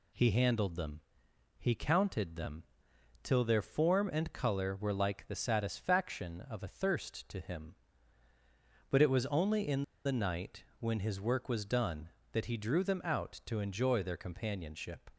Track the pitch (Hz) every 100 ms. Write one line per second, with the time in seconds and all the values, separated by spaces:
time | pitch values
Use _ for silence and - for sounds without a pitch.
0 | _ - 120 104 127 113 98 85 78 76
1 | _ _ _ _ _ _ - 117 - 170
2 | 202 - 87 82 82 76 - _ _ _
3 | _ - - 127 113 113 - - 165 190
4 | 208 156 160 - 120 98 95 95 104 98
5 | 101 98 - 101 - 110 101 - - 185
6 | - - 87 85 135 107 92 - 196 170
7 | - - - 95 - 82 78 - _ _
8 | _ _ _ _ _ _ _ _ _ 135
9 | 143 131 123 147 202 214 170 139 139 _
10 | 139 131 98 87 98 - - _ 113 110
11 | 107 95 104 127 - 117 101 123 101 78
12 | 80 _ _ 113 113 113 107 156 196 190
13 | 175 127 87 - - 110 101 95 131 117
14 | 90 87 92 85 110 101 80 78 - -
15 | -